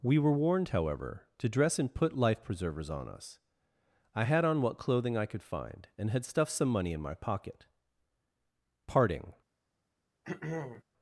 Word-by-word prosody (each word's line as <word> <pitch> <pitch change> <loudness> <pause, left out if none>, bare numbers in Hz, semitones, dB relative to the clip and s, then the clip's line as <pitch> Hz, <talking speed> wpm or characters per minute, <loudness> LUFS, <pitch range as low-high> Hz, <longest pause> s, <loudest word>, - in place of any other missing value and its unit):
We 130 +5 +5
were 150 0 +6
warned, 170 +5 +3
however, 75 -3 -3
to 120 - -1
dress 145 +7 +4
and 135 -5 -1
put 160 -4 +1
life 115 -3 +3
preservers 85 -7 -5
on 70 -5 -6
us. - - -14 0.8
I 110 - +1
had 155 +7 +4
on 155 -3 +4
what 115 -3 0
clothing 125 -2 +1
I 105 -1 0
could 105 -4 -9
find - - -9
and 105 +1 -3
had 125 +2 -1
stuffed 155 +5 +1
some 155 -3 +2
money 95 -7 0
in 80 -2 -5
my 70 - -6
pocket. - - -7 1.2
PARTING - - +2
120 Hz, 160 wpm, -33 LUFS, 100-150 Hz, 1.2 s, were